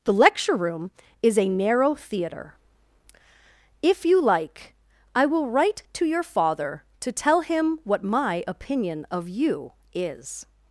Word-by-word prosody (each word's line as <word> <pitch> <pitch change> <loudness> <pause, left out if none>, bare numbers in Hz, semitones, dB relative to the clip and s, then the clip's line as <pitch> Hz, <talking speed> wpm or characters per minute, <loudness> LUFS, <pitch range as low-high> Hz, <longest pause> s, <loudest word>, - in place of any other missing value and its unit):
The 215 - +2
lecture 400 - +6
room 170 0 -4 0.3
is 230 -1 +4
a 205 -3 +4
narrow 225 +9 +2
theatre. 200 - -8 1.3
If 365 +3 +3
you 365 +2 +6
like, - - 0 0.4
I 260 +3 +4
will 310 -1 0
write 300 - +1
to 345 - -1
your 335 +2 0
father 160 - -2 0.2
to 250 - -4
tell 300 +6 +3
him 320 -1 -1
what 205 -4 -1
my 220 -4 -1
opinion 185 - -5
of 175 -1 -5
you 275 - -3 0.2
is." - - -7
250 Hz, 140 wpm, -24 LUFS, -, 1.3 s, lecture